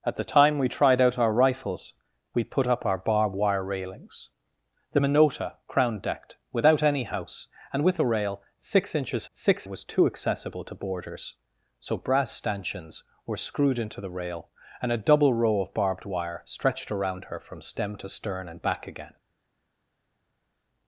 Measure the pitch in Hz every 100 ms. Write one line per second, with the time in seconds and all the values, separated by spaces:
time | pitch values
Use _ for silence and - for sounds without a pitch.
0 | - - 113 147 147 147 131 - 139 127
1 | 127 120 117 110 131 123 104 90 - _
2 | _ _ _ 120 113 - 123 120 107 95
3 | - 107 107 98 104 98 95 98 92 107
4 | 196 - - _ _ _ _ _ _ 143
5 | 139 143 151 - 87 - - - 123 107
6 | 98 85 - - _ 120 147 160 151 143
7 | 120 101 87 - - - - 139 160 180
8 | 131 110 104 101 _ _ - 190 - 147
9 | 131 120 - - - 190 98 98 - -
10 | 151 - - 95 - 92 87 95 95 92
11 | 85 85 - - _ _ _ _ - 104
12 | - 135 131 - 113 101 92 92 80 -
13 | - _ - 107 - - 143 120 107 -
14 | 95 90 87 85 - _ - - 123 117
15 | 104 151 143 117 113 104 92 - 98 92
16 | 101 90 85 85 - - 135 - - 101
17 | 95 92 - 87 - 85 - - 104 101
18 | 98 - 110 92 87 82 98 92 - -
19 | 76 _ _ _ _ _ _ _ _ _
20 | _ _ _ _ _ _ _ _